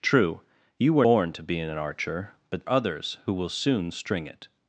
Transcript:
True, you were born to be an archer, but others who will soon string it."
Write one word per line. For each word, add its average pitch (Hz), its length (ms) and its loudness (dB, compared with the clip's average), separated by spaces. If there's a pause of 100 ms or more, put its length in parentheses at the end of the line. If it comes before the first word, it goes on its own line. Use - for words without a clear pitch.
True, 95 400 2 (360)
you 147 160 4
were 139 120 6
born 113 340 4
to - 80 -14
be 82 180 -4
an 78 180 -4
archer, 78 560 -6 (160)
but - 200 -6
others 107 560 -2
who 104 80 -2
will 90 160 -4
soon 98 420 0
string 85 360 -6
it." - 200 -18 (220)